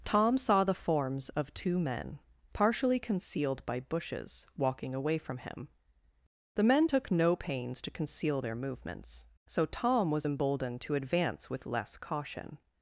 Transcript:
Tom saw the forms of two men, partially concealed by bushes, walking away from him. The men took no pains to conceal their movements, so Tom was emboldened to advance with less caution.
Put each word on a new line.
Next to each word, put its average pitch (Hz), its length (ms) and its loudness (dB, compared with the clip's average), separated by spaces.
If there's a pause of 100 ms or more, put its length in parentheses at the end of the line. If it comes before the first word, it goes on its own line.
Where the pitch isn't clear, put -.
Tom 220 340 4
saw 196 260 4
the 190 100 2
forms 135 560 0
of - 240 -4
two 180 260 0
men, 139 400 -4 (340)
partially 247 460 2
concealed 147 640 -2
by 123 140 -2
bushes, - 680 -6 (120)
walking 131 360 -2
away 143 240 0
from 135 200 -6
him. - 320 -12 (840)
The 208 80 4
men 277 240 8
took 269 260 2
no 170 240 6
pains 127 460 -4
to - 80 -8
conceal 147 520 -2
their 117 140 -4
movements, 123 720 -8 (200)
so 160 200 0
Tom 233 440 2
was 151 160 0
emboldened 135 580 0
to 147 120 -2
advance 139 560 0
with 131 160 -6
less 120 320 -4
caution. - 600 -8 (240)